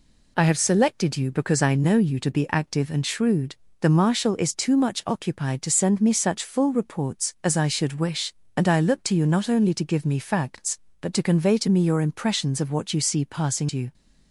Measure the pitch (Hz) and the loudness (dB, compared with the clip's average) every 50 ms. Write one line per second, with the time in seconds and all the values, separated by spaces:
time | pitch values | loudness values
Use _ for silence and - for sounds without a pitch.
0 | _ _ _ _ _ _ _ - 165 160 160 - - - 180 196 247 302 _ _ | _ _ _ _ _ _ _ 2 2 2 2 2 0 2 4 4 4 2 _ _
1 | 196 156 - 143 131 131 131 147 147 - 160 131 147 139 135 139 143 165 208 226 | -2 -2 0 -2 -4 -2 -2 -4 0 0 0 2 2 2 2 2 2 4 4 4
2 | 208 151 135 127 - 143 - 147 143 - - 156 160 _ - 147 143 147 160 147 | 2 2 0 -2 -4 -2 -2 -2 -2 0 -2 -4 -4 _ -4 -4 -2 -2 -2 -4
3 | 139 - - - 226 233 214 151 135 139 - _ - - - _ - 160 156 165 | -4 -4 -4 -2 0 2 2 0 -2 -4 -10 _ -20 -20 -8 _ 4 4 6 6
4 | 190 220 240 - - 226 190 - 175 160 - - - - 269 269 262 233 185 - | 4 2 0 0 0 -2 0 0 -2 -4 -4 -4 0 2 2 2 2 0 -2 -6
5 | - - 233 - - 185 156 - 143 135 131 131 - 160 - - 190 190 202 190 | -6 -6 -6 -4 -4 -6 -4 -2 -4 -4 -4 -4 -4 -2 0 0 2 2 2 4
6 | 214 226 220 - - 185 - - - - - 254 269 285 254 247 - - - 170 | 4 2 2 2 0 -2 -2 -4 -8 -6 -2 0 0 0 0 -2 -4 -4 -6 -4
7 | 143 131 - _ - - - _ - 180 156 165 151 147 - - 160 139 139 143 | -4 -4 -4 _ -8 -10 -8 _ -4 -2 0 0 0 0 0 -2 -4 -4 -2 -4
8 | 165 175 160 - - - _ - - - _ - 180 180 170 160 156 180 269 - | -4 -4 -4 -6 -8 -8 _ -16 -20 -8 _ 0 2 2 2 4 2 2 0 -2
9 | _ - 202 170 156 151 160 190 208 - 240 233 214 185 165 - 165 - 165 156 | _ -2 0 2 2 2 2 0 0 0 2 2 2 2 0 -2 -2 -2 -2 -2
10 | - 147 139 135 - - 214 185 139 123 - - - - - _ - - _ _ | 0 -2 -2 -2 -2 -2 -2 -2 -2 -4 -8 -10 -8 -10 -10 _ -14 -20 _ _
11 | - - - - - - 175 170 156 196 220 220 - - 190 180 175 165 160 156 | -10 -4 -4 -2 0 2 2 2 4 2 2 2 2 2 2 4 4 2 2 2
12 | 156 151 - - - 226 202 - - 139 135 - 160 139 147 151 170 - - 156 | 0 -2 -4 -2 -4 -2 -2 -2 -2 -2 -2 -2 -4 -4 -4 -6 -4 -4 -4 -2
13 | - - - 156 139 _ - 160 160 143 135 - 151 147 - 131 127 123 _ _ | -2 -2 -2 -2 -4 _ -4 -4 -4 -2 -2 -2 -4 -4 -4 -4 -6 -8 _ _
14 | _ _ _ _ _ _ | _ _ _ _ _ _